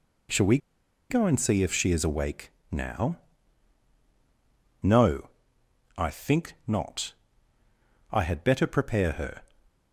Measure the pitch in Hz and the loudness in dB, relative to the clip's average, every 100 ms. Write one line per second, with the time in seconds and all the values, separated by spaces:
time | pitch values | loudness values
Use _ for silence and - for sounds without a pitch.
0 | _ _ - - 98 131 _ _ _ _ | _ _ -8 0 2 2 _ _ _ _
1 | _ 247 202 139 - 101 92 - - 82 | _ 0 2 0 2 2 0 0 0 0
2 | 80 73 73 - - _ _ 73 65 62 | 0 -2 -4 -6 -16 _ _ -8 -6 -4
3 | 123 170 _ _ _ _ _ _ _ _ | -4 -4 _ _ _ _ _ _ _ _
4 | _ _ _ _ _ _ _ _ 92 117 | _ _ _ _ _ _ _ _ 4 6
5 | 107 69 - _ _ _ _ _ _ - | 6 2 -8 _ _ _ _ _ _ -6
6 | 80 - - 151 - - - 107 - - | -6 -6 -2 -2 -2 -14 -4 -4 -4 -8
7 | - _ _ _ _ _ _ _ _ _ | -12 _ _ _ _ _ _ _ _ _
8 | _ 110 87 78 - 131 160 - - 110 | _ -2 -2 -2 0 0 0 -2 -2 0
9 | 87 - 71 - - _ _ _ _ | 0 -2 -8 -10 -20 _ _ _ _